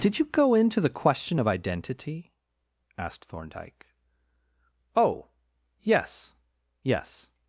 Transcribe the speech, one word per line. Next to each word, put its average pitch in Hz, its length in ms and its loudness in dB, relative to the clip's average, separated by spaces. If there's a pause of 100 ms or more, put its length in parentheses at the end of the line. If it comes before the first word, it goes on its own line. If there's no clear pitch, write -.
"Did 202 160 2
you 311 80 2
go 277 300 4
into 220 260 4
the 156 80 2
question - 500 -2
of 117 80 0
identity?" 101 840 -6 (680)
asked - 280 -10
Thorndyke. 82 640 -14 (1080)
"Oh, 202 300 2 (520)
yes - 580 -2 (460)
yes. - 480 -4 (200)